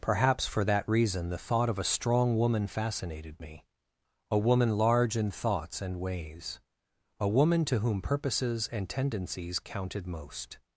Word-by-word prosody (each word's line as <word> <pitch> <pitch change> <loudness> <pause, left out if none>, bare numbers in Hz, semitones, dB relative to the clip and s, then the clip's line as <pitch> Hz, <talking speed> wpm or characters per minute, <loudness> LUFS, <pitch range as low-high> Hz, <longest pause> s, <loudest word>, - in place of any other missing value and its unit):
Perhaps 130 0 +2
for 105 - -1
that 100 -1 +1
reason 105 -6 +2
the 90 - -4
thought 115 +5 0
of 110 - -2
a 95 - -2
strong 120 +4 +3
woman 115 -2 +2
fascinated 90 -7 -5
me, 80 -2 -15 0.7
a 105 - +4
woman 120 0 +4
large 115 +1 +4
in 110 -2 0
thoughts 95 -6 -3
and 90 -2 -5
ways, 85 -3 -7 0.6
a 100 - +1
woman 155 +8 +4
to 130 -5 +1
whom 105 -3 -1
purposes 120 0 -1
and 100 -6 -5
tendencies 95 -8 -3
counted 95 0 -7
most. 80 -5 -9
105 Hz, 155 wpm, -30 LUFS, 90-120 Hz, 0.7 s, a